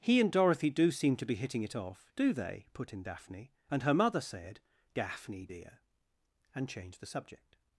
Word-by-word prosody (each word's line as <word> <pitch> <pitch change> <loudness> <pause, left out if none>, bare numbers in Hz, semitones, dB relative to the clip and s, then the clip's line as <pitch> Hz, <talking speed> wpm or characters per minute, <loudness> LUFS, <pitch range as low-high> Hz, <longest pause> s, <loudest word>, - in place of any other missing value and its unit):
"He 240 +3 +7
and 220 -4 +5
Dorothy 170 -5 +5
do 165 +5 +6
seem 145 -5 +3
to - - -6
be 125 - 0
hitting 125 -1 -3
it 105 +2 -7
off, 95 -4 -9
do 275 -2 +4
they," - - -7
put 130 - -9
in 100 -4 -10
Daphne, 95 +6 -12 0.2
and 140 -1 0
her 145 +2 +4
mother 230 +7 +4
said, 95 +2 -11 0.3
"Daphne, 95 -3 -6
dear," 90 -2 -16 0.7
and 130 0 -5
changed 90 0 -12
the - - -14
subject. - - -11
130 Hz, 195 wpm, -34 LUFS, -, 0.7 s, He